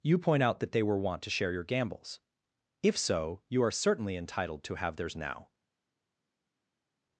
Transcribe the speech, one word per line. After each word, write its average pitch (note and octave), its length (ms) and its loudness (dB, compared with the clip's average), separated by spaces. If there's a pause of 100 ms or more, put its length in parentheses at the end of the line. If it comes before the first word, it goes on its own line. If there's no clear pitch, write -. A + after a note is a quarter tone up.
You D#3+ 160 4
point D#3+ 240 4
out A#2+ 180 4
that A2 120 -2
they A#2 100 2
were G#2 160 2
wont F#2+ 260 -2
to - 60 -10
share F#2+ 220 0
your F2+ 120 -2
gambols. A#2+ 560 -4 (640)
If G3+ 160 4
so, E2+ 500 -2
you B2 160 2
are A2 80 2
certainly A2 460 0
entitled E2+ 460 -4
to F#2+ 120 -6
have E2 200 -4
theirs E2 200 -6
now. C#2 340 -8 (1700)